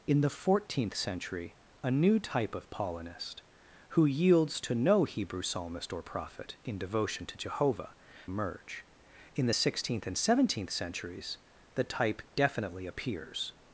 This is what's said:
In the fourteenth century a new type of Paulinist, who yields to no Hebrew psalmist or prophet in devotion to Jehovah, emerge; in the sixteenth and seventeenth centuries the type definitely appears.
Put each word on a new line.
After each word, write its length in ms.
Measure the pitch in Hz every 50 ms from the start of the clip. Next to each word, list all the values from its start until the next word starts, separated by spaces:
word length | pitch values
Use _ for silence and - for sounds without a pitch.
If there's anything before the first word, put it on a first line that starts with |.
| _
In 140 | - 143 147
the 100 | 143 143
fourteenth 640 | - - - 185 190 208 202 - - 143 117 98 -
century 600 | - - - 92 87 - - 95 87 87 85 - - - - - - -
a 80 | 131
new 280 | 127 139 160 190 220 220
type 360 | 208 - - 127 113 95 -
of 160 | 92 - -
Paulinist, 720 | - - 104 92 85 85 82 85 85 - - - - - - - _ - - - - - - -
who 160 | - 165 160
yields 540 | 147 135 143 175 185 180 165 160 151 - -
to 120 | - - 127
no 300 | 117 123 165 208 208 156
Hebrew 400 | - - 113 101 87 - 92 90
psalmist 500 | - - 95 87 85 85 85 - - 95
or 80 | 85
prophet 560 | - - - 92 80 80 - - - - - - _
in 140 | 127 104 92
devotion 480 | 95 90 107 113 - - - - 87
to 100 | - -
Jehovah, 560 | - - 98 - - 143 139 117 - - - - - - - - - -
emerge; 600 | - 92 104 107 90 - - - - - - - _ - - - - - - - - -
in 120 | - 131
the 80 | 117 113
sixteenth 520 | - - 143 - - - - 123 104 -
and 120 | 95 90
seventeenth 540 | - - - 233 262 269 - - 113 95 -
centuries 680 | - - 98 87 90 - - 87 90 - - - - - _ _ - - - - -
the 100 | - 127
type 380 | - - - 127 110 107 - - - -
definitely 520 | - 139 139 - - 110 90 87 92 92
appears. 640 | 87 - - - 135 104 78 - - - - - - - - - -